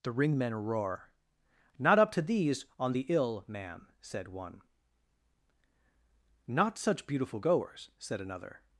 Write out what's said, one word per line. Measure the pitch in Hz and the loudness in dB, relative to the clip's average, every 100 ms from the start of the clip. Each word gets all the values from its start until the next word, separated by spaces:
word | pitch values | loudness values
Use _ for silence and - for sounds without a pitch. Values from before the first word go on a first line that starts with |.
The | 131 | -2
ringmen | 117 147 139 123 | 2 2 4 0
roar. | 110 107 113 101 90 - _ _ _ _ _ _ - | -2 -2 -2 -2 -6 -10 _ _ _ _ _ _ 0
"Not | 143 208 | 4 6
up | 214 | 6
to | 185 | 4
these | 156 226 151 135 - - | 0 0 2 0 -6 -4
on | 127 | -2
the | 127 135 | 0 2
'ill, | 170 123 107 - | 2 2 -4 -8
ma'am," | 104 95 85 - _ | -10 -10 -12 -18 _
said | - 104 95 | -10 -8 -8
one. | 95 90 98 _ _ _ _ _ _ _ _ _ _ _ _ _ _ _ _ _ _ - | -10 -12 -14 _ _ _ _ _ _ _ _ _ _ _ _ _ _ _ _ _ _ -6
"Not | 127 214 - | 0 0 2
such | - 196 - | 0 0 -2
beautiful | 139 127 110 | -2 -2 -2
goers," | 151 165 - - - _ | 2 2 0 -12 -20 _
said | - 107 | -8 -6
another. | 95 90 92 - _ | -6 -10 -12 -18 _